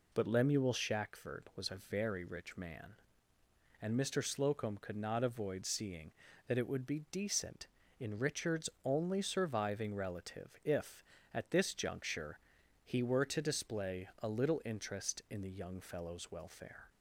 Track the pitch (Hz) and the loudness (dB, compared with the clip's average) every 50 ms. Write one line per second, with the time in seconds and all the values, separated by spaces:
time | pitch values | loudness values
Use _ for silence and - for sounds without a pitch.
0 | _ _ _ 113 113 - 110 120 127 143 147 139 131 127 117 - - - 110 107 | _ _ _ 2 4 6 6 6 8 8 6 6 6 4 4 2 2 2 2 0
1 | 104 - - - - 78 - - - - - - - - - 98 - - - 101 | 0 -4 -6 -14 -10 -10 -10 -10 -12 -12 -10 -8 -6 -6 -6 -8 -6 0 0 2
2 | 110 113 101 90 87 90 90 85 - - - - 92 85 78 - - 95 107 - | 2 2 0 -2 -4 -6 -6 -8 -8 -8 -8 -6 -6 -6 -8 -10 -12 -14 -16 -20
3 | - _ _ _ _ _ _ _ _ _ _ _ _ _ - - 107 107 113 123 | -20 _ _ _ _ _ _ _ _ _ _ _ _ _ -14 -6 -2 0 2 2
4 | 135 - - 147 131 - - - 139 143 147 - - 110 104 101 - - 107 104 | 2 2 0 0 0 0 0 2 2 2 2 2 0 -2 -4 -4 -6 -6 -4 -2
5 | 104 107 113 117 127 123 117 120 104 98 92 95 - - - - 110 101 90 80 | -2 0 2 2 2 2 0 0 -2 -2 -2 -4 -2 -2 -2 -2 -2 -4 -6 -8
6 | 78 87 - - - - - - _ - 123 123 120 - 139 135 127 127 143 156 | -10 -14 -16 -20 -20 -20 -20 -20 _ 2 2 2 2 2 0 -2 0 -2 -2 -4
7 | 151 _ - 185 202 202 - - - - - - - - _ _ - - - _ | -4 _ -4 -4 -2 0 0 0 0 -2 -10 -14 -16 -18 _ _ -20 -20 -12 _
8 | 127 107 104 104 127 147 - - - 170 160 160 160 - - _ _ 135 135 156 | -6 -4 0 2 2 2 2 0 0 0 0 0 -2 -6 -8 _ _ 2 2 4
9 | 170 180 190 196 190 - - 190 185 165 127 110 104 104 104 104 110 104 104 101 | 2 2 2 0 0 2 2 2 2 4 4 2 4 2 2 0 -2 -2 0 -2
10 | 98 92 87 87 - - - - - - - - _ 151 147 117 - - - - | -2 -2 -4 -6 -8 -10 -10 -10 -12 -12 -16 -4 _ 4 4 4 4 -2 -14 -18
11 | - - - - - - - 117 - _ - 180 190 - - - - 87 90 92 | -20 -20 -20 -20 -20 -4 -4 -4 -2 _ 4 4 4 4 -2 -2 -2 -2 -4 -4
12 | - - - - 76 76 - - - - - - _ _ _ _ _ - - 127 | -4 -4 -4 -4 -4 -6 -10 -12 -18 -20 -20 -20 _ _ _ _ _ -2 0 0
13 | 123 120 127 131 139 - - 165 151 156 139 - - - 120 104 98 95 92 92 | 2 4 4 4 4 4 0 0 0 0 -2 -2 -4 -2 -2 -2 -2 -2 -2 -4
14 | 92 - - - - 110 107 113 131 147 165 - - 117 110 101 - - 104 98 | -6 -8 -8 -4 -2 -2 2 2 4 4 4 2 0 -4 -4 -4 -4 -6 -6 -4
15 | - - - - - _ 110 104 95 95 92 98 90 90 92 92 - - - 90 | -4 -4 -6 -6 -10 _ -8 -6 -6 -6 -6 -6 -6 -6 -6 -8 -8 -8 -8 -6
16 | 85 85 87 87 - - - 85 80 82 - - - - - - - - _ _ | -6 -6 -6 -8 -10 -10 -8 -10 -10 -10 -12 -14 -14 -14 -14 -16 -18 -20 _ _